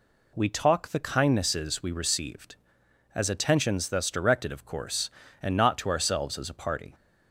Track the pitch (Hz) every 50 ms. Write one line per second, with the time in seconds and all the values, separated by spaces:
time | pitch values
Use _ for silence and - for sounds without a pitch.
0 | _ _ _ _ _ _ _ - 107 104 - - - 147 165 175 - - - 151
1 | - - - 127 139 147 131 104 87 - - 85 78 78 - - - 90 85 85
2 | 82 - - - 78 67 - - - _ - _ _ _ _ _ _ _ _ _
3 | _ _ _ - 104 98 101 - - - 156 151 - 117 101 90 87 - 98 92
4 | 87 - - 87 85 113 127 - - 78 69 69 - - - 73 62 - - -
5 | - - _ - - - - _ - 98 92 95 113 123 - - - 98 87 80
6 | - - 95 76 71 71 - 76 67 85 85 - - 87 80 - 50 50 - _
7 | _ _ _ _ _ _